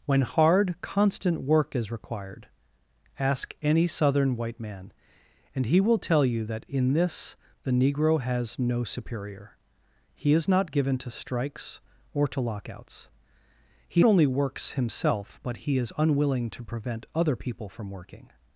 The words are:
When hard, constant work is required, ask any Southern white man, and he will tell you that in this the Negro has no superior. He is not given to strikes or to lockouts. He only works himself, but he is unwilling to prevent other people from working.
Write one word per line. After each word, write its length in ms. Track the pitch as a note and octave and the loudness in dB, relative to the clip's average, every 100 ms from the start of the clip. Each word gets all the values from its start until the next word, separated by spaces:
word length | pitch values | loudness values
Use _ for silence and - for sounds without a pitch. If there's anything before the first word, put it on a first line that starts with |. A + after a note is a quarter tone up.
| - | 2
When 140 | C#3 | 0
hard, 540 | B2+ - D#3 F#3 G3 E3+ | 2 4 4 4 2 -4
constant 600 | - G3 G#3 - F3+ D#3+ | -4 2 2 2 -2 -2
work 340 | C3+ D#3 C#3+ | 2 2 2
is 160 | B2+ G#2 | -2 -4
required, 560 | A2+ - G#2+ G2 G#2 - _ _ _ _ _ _ - | -8 -8 -8 -8 -14 -18 _ _ _ _ _ _ -4
ask 340 | C3+ C3+ - - | -2 -2 -6 -4
any 240 | D3+ D#3+ | 0 2
Southern 500 | E3+ - D3 C#3 C#3 | 2 2 2 4 0
white 240 | A#2 A#2 A#2 | 0 -6 -8
man, 340 | A2 F#2+ F#2+ _ _ _ _ _ _ | -10 -10 -14 _ _ _ _ _ _
and 140 | C3+ A#2 | -4 2
he 120 | F3 | 4
will 200 | G3+ A#3 | 4 0
tell 260 | - D#3 | 2 4
you 180 | C3+ A2+ | 4 0
that 200 | A2 A2+ - | -4 -6 -4
in 260 | C3+ B2+ | 0 2
this 420 | D3 F3 - - - _ _ | 2 0 -2 -10 -14 _ _
the 60 | - | -2
Negro 480 | B2 C3+ C#3+ D#3 D#3+ | 2 2 2 2 2
has 380 | B2 B2 A#2+ - | 0 -2 -4 -2
no 260 | A#2+ B2 | -2 0
superior. 760 | A#2+ - - A2+ G2+ G2 G2+ _ _ _ _ _ _ | -2 -6 -6 -8 -8 -12 -16 _ _ _ _ _ _
He 180 | _ D3 | _ 0
is 140 | D#3 E3 | 2 4
not 240 | F#3 F#3 | 2 2
given 260 | C#3 C3+ C3 | 0 0 -2
to 120 | B2 | -4
strikes 720 | - - B2 C#3 - - - _ _ _ | -12 -6 -4 -4 -8 -14 -16 _ _ _
or 120 | D3 C#3+ | -2 0
to 120 | - | 0
lockouts. 680 | A#2+ G#2 - F#2+ - - - _ _ _ _ _ _ _ _ | -4 -4 -10 -14 -16 -18 -20 _ _ _ _ _ _ _ _
He 160 | E3+ | 4
only 220 | A#3 G3 C#3+ | 6 6 4
works 460 | B2+ C#3 - - | 2 -2 -2 -6
himself, 680 | - A#2+ - D#3 A2 G2 - | -2 -2 0 0 -2 -6 -10
but 160 | C3 A#2 | -8 -6
he 200 | - C3 | 0 0
is 140 | A#2+ - | 0 0
unwilling 500 | D#3+ C#3+ C#3+ C3 A#2 | 2 2 2 0 -2
to 140 | - | -8
prevent 420 | A#2+ A#2 A2+ A2+ - | -8 -6 -6 -6 -6
other 200 | D#3+ D#3+ | -2 0
people 340 | A#2+ - A2+ G#2 | 0 -4 -6 -10
from 220 | - G2+ | -8 -8
working. 400 | F#2+ F2 - A#2 _ _ | -10 -12 -18 -20 _ _